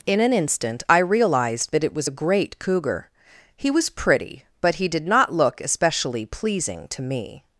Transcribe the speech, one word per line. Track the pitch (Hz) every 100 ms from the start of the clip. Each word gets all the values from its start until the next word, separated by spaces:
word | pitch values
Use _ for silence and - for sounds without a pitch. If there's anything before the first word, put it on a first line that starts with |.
In | - 202
an | 240
instant | 240 147 - 113 117 -
I | 170
realized | 180 220 220 135 120 117 -
that | 156
it | 151
was | 156
a | 143
great | 135 156 196 - -
cougar. | - 185 143 87 - _ _ - _ _
He | 277
was | 302 320
pretty, | - - 139 - - _ _
but | 175 170
he | 185
did | 160 160
not | 233 262
look | 170 131 -
especially | - - 170 - 139 120 110
pleasing | - 220 196 - 85 -
to | -
me. | 131 131 104 139 _